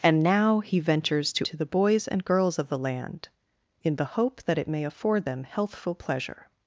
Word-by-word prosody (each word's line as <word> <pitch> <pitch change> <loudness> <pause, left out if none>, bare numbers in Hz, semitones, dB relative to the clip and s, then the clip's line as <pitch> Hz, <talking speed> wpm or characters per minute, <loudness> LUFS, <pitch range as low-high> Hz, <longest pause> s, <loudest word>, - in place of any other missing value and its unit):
And 160 -2 +6
now 210 +4 +5
he 210 -4 0
ventures 155 -2 +1
to - - +1
to - - -3
the 160 -1 -3
boys 205 +7 +3
and 190 -1 -2
girls 185 -2 +2
of 150 -3 -2
the 140 - -2
land, 130 -1 -6 0.5
in 160 -3 0
the 145 -2 -4
hope 245 +2 0
that 170 -2 0
it 150 - -3
may 155 -1 -2
afford 205 +7 -1
them 130 -1 -5
healthful 190 +2 -4
pleasure. 130 -6 -6
165 Hz, 205 wpm, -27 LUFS, 150-200 Hz, 0.5 s, And